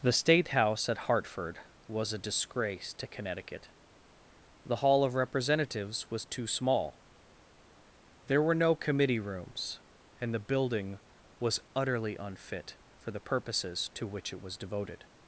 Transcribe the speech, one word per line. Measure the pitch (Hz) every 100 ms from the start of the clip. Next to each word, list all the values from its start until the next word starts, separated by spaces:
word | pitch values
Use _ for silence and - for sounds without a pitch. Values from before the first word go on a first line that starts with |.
The | 127
State | - - 165 170
House | 135 107 110 -
at | 113
Hartford | - 117 - - 82 - - - -
was | 110 107
a | 107
disgrace | 104 - - 123 110 90 - -
to |
Connecticut; | - - 98 90 - - - - - - - - - - - -
the | 135 117
Hall | 139 139
of | 139
Representatives | 127 127 135 123 151 143 113 101 110 -
was | 113
too | - - 113
small; | - 127 123 76 - - - - - - - - - - - - - 123
there | 139
were | 156
no | 165 165
committee | 160 - 139 135 113
rooms, | 101 92 - - - - - - - -
and | 120
the | 113 101
building | 135 131 113 98 95 - - - -
was | 117 - -
utterly | 135 135 123 110 104
unfit | 101 95 - 92 - - - -
for | -
the | 101
purposes | - 127 - - 95 87 -
to | - 104
which | 98 -
it | 95
was | 95 -
devoted. | 95 104 98 92 - -